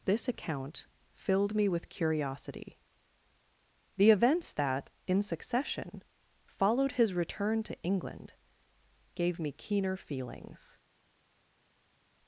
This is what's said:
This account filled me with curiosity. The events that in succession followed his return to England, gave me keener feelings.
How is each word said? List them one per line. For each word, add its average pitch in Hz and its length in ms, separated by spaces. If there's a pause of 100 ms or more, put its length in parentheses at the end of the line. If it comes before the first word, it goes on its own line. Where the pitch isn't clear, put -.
This 202 220
account 143 600 (260)
filled 202 400
me 208 160
with 175 200
curiosity. 151 880 (1160)
The 208 120
events 240 440
that 139 360 (180)
in 190 140
succession - 840 (440)
followed 247 460
his 220 200
return 202 500
to - 200
England, 175 500 (840)
gave 175 240
me 156 120
keener 190 440
feelings. - 840 (1500)